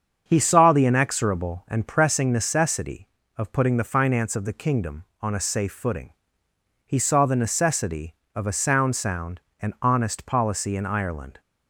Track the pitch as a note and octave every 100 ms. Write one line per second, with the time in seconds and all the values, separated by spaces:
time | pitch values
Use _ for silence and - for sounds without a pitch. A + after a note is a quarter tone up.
0 | _ _ _ D#3+ - E3+ E3 C#3+ C3 B2+
1 | C#3 - A2 F2+ F2 F2 _ A2+ G2+ -
2 | D#3 - C3 A#2+ - D#3 D#3+ - - -
3 | - _ _ - G#2+ - B2+ A#2+ A2 C3+
4 | C3+ A#2+ A2+ A2 G2 - D#3+ C3+ D#2+ D2
5 | - _ G#2+ G2+ - A2 G2 - B2 F2+
6 | B1 _ _ _ _ _ _ _ _ C3+
7 | - D3 C#3 B2+ A2+ - E3+ - G2 D#2+
8 | D#2+ _ _ - G2+ - - C#3 C3 A#2+
9 | A2 F2 E2+ F2+ _ _ G#2+ - B2 B2
10 | A2 - - B2+ A2 G2 G#2 G2 G2 G#2
11 | F#2+ D#2 C2+ - _ _